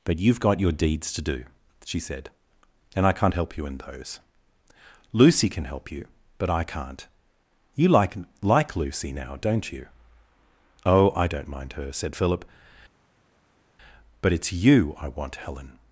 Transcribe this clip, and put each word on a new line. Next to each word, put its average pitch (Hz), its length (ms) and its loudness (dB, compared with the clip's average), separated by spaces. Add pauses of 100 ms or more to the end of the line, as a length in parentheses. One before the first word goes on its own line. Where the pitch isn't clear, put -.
'But 85 160 -2
you've 120 200 4
got 101 200 2
your 95 120 2
deeds 78 420 -2
to - 80 -6
do,' 69 240 -6 (400)
she - 140 -6
said, 67 300 -10 (680)
'and 95 100 2
I 95 60 6
can't 92 240 2
help 85 200 -4
you 76 100 -8
in 67 120 -12
those. 65 420 -16 (920)
Lucy 120 360 8
can 76 160 -6
help 71 260 -12
you, - 160 -12 (300)
but 87 120 -2
I 82 140 0
can't. 67 440 -10 (680)
You 160 120 4
like 107 280 4 (260)
like 127 340 2
Lucy 71 360 -6
now, 67 260 -10
don't 107 340 -4
you?' 65 160 -14 (1000)
'Oh, 95 300 6
I 87 120 0
don't 71 280 -8
mind 67 180 -12
her,' 69 200 -10
said - 220 -6
Philip; 87 300 -2 (1800)
'but 92 120 2
it's 82 200 -2
you 95 460 4
I 76 80 -10
want, 69 280 -10
Helen.' 65 440 -14 (120)